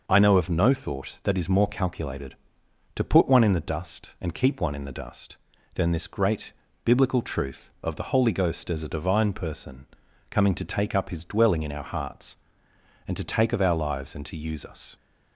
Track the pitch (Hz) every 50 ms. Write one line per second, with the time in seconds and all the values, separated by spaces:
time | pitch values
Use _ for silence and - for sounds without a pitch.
0 | _ - 95 101 104 104 101 92 82 - 85 82 95 123 139 - - - 69 67
1 | 71 - - - _ 104 92 92 82 90 92 98 104 - - - 95 87 - -
2 | 80 69 67 69 69 65 - _ _ _ _ _ _ _ _ _ _ _ _ -
3 | - - - 165 165 - 131 127 113 107 95 85 - - 80 80 82 - - -
4 | - - - _ - 85 - - 127 135 139 - 87 76 73 71 69 69 65 71
5 | 65 60 - - - - - _ _ _ _ _ _ _ _ - 85 85 85 82
6 | - - - - 98 98 110 - - - _ _ _ _ _ _ _ 113 123 123
7 | 135 - - 123 113 - - - 73 67 64 - - - _ _ - - 78 -
8 | - - - 131 127 117 90 98 92 85 80 - - - 85 78 80 71 - 78
9 | 78 90 98 107 110 104 92 - 92 80 73 - - - 65 65 67 _ - _
10 | _ _ _ _ _ _ - 107 98 101 90 - 92 - - 104 104 104 - 98
11 | - - 92 80 - _ - 107 117 110 87 80 78 73 73 71 71 - - 80
12 | 71 67 - _ - - - _ _ _ _ _ _ _ _ _ _ _ _ _
13 | _ - 101 98 90 - - - 113 113 - 95 95 90 85 80 78 73 71 67
14 | 67 - - 73 73 - - 76 78 80 80 73 - - - - - - - _
15 | _ _ _ _ _ _ _